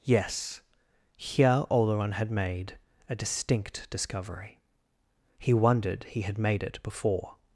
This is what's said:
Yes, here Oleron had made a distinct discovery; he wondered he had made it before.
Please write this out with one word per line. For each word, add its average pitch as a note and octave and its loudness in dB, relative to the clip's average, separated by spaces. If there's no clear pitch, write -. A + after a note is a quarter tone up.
Yes, - 0
here C3 4
Oleron G#2+ 2
had A2 -2
made F#2 -4
a - -4
distinct - -2
discovery; F#2+ -8
he - 2
wondered A2 2
he - -6
had G2 -4
made G#2+ 0
it - -8
before. - -4